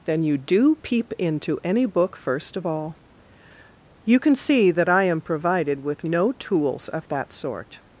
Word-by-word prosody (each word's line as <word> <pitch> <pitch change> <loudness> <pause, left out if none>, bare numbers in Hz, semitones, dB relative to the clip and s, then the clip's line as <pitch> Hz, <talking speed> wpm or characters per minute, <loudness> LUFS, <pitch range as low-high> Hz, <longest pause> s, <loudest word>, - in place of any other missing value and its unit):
"Then 160 0 0
you 150 -2 +1
do 195 - +3
peep 235 -5 -3
into 160 -4 -2
any 215 +9 +1
book 185 -5 0
first 130 +8 -5
of 190 -1 -7
all?" 155 -1 -5 1.1
"You 240 +3 +6
can 295 +2 +4
see 255 - +4
that 175 0 +1
I 185 +2 +6
am 170 -4 +1
provided 155 -3 -1
with 145 0 -5
no 170 +7 +1
tools 160 - -2
of 160 0 -8
that - - -5
sort." - - -5
175 Hz, 175 wpm, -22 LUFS, 155-205 Hz, 1.1 s, You